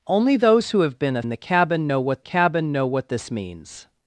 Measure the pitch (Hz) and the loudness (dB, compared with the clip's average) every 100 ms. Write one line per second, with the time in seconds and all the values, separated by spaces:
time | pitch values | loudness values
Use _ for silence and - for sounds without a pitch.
0 | - 196 247 277 226 226 - 208 156 123 | 0 0 2 4 4 4 4 0 0 0
1 | 139 127 117 117 - 180 170 165 151 135 | -2 -2 -4 -8 0 0 2 0 0 0
2 | 131 135 - 180 175 165 160 143 131 131 | -2 -4 -4 -2 0 0 -2 -2 -2 -2
3 | - 120 - 117 92 85 78 - - _ | -4 -8 -6 -8 -8 -12 -18 -20 -20 _